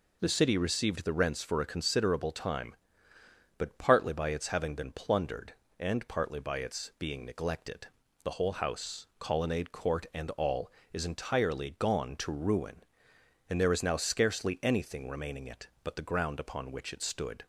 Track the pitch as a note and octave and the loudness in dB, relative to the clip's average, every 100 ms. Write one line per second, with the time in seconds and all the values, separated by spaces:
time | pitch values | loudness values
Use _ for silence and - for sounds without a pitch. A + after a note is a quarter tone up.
0 | _ _ E2+ - D3 G2 E2+ - A2 F2 | _ _ 0 4 6 6 4 2 0 0
1 | - D#2+ F2 D2+ - D#2 D2 - - B2 | -2 4 2 2 0 0 0 0 2 2
2 | G#2 E2 D#2 - G2 C#2 A#1+ - _ _ | 4 2 0 -2 -2 -2 -6 -14 _ _
3 | _ - - - _ _ - _ - B2+ | _ -20 -20 -20 _ _ -6 _ 6 6
4 | - D#2 D#2 D2+ - F2+ D#2+ D2 C2+ - | 6 -2 -2 -2 -2 -2 -2 -4 -8 -10
5 | - G2+ D2+ A1+ - - _ _ F2+ A#2 | 2 2 2 -6 -10 -20 _ _ -2 -2
6 | - - - D2 C#2 C#2 B1+ - - _ | -2 -2 -2 -4 -4 -4 -4 -8 -12 _
7 | E2 C#2 B1 - E2+ D#2+ - - - _ | -6 -6 -8 -4 -2 -2 -8 -12 -16 _
8 | _ _ - - F2+ F#2+ D2 - - - | _ _ -6 0 0 2 -2 -2 -8 -12
9 | - _ - D#2+ E2 E2 F2 - F2+ E2 | -16 _ -2 0 2 0 -2 -2 0 0
10 | - - D#2 - D2 B1+ A#1 - _ - | -2 -6 -6 0 0 0 -4 -14 _ -6
11 | E2+ E2 - C3 G2 C#2 C#2+ - G#2+ G2 | -4 -4 0 2 2 0 -4 -2 2 2
12 | B1+ C#2 - D2 F2+ G2+ A1+ B1 - _ | 0 -6 -4 0 2 2 0 -12 -20 _
13 | _ - _ _ _ F2+ F#2 F2 F2+ E2 | _ -20 _ _ _ 4 4 4 2 0
14 | - - A2+ - F#2+ F2+ B2 A#2 - D2 | 0 4 2 4 -2 0 2 2 0 -8
15 | C2 C#2 D2 C#2 B1+ A#1 - _ - - | -6 -6 -6 -6 -10 -12 -16 _ -8 -8
16 | D#2 F2 D#2+ C#2+ - - C2 C2+ - - | -2 0 0 -2 -6 -6 -6 -8 -10 -6
17 | - - B1 A1 | -6 -4 -6 -6